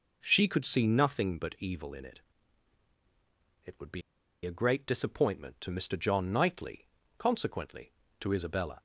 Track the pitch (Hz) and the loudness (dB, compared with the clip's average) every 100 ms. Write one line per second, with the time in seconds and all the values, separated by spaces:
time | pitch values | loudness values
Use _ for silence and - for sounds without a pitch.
0 | _ _ - - 202 180 - 131 110 117 | _ _ 0 4 4 2 2 2 4 4
1 | 143 - 95 82 80 - 95 87 73 69 | 4 2 -2 -2 -6 -6 -6 -6 -6 -10
2 | 65 - _ _ _ _ _ _ _ _ | -14 -18 _ _ _ _ _ _ _ _
3 | _ _ _ _ _ _ - - 76 87 | _ _ _ _ _ _ -18 -16 -12 -12
4 | - _ _ _ 90 87 120 139 - 127 | -14 _ _ _ -10 0 2 2 -2 -2
5 | - - 123 92 69 - - 90 - 90 | -2 2 2 2 -10 -10 -6 -4 -2 -2
6 | - 98 92 110 175 - 67 50 _ _ | 2 2 2 2 2 0 -12 -12 _ _
7 | _ _ 240 240 - - 78 62 - _ | _ _ 0 0 -2 -4 -8 -12 -16 _
8 | _ _ 98 98 85 95 82 65 | _ _ -2 0 0 -2 -4 -6